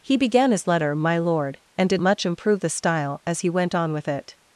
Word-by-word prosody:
He 270 0 +1
began 255 0 +4
his 190 -6 -1
letter, 155 -4 +1
"My 165 +2 +1
Lord," 160 -5 -1 0.2
and 185 0 +2
did 190 -3 +1
much 195 +3 +2
improve 190 +3 0
the 165 - -2
style 155 -4 -1
as 170 -1 -2
he 180 -3 0
went 180 +1 -1
on 165 -3 0
with 150 0 -6
it. 140 -2 -6
170 Hz, 235 wpm, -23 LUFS, 155-190 Hz, 0.2 s, began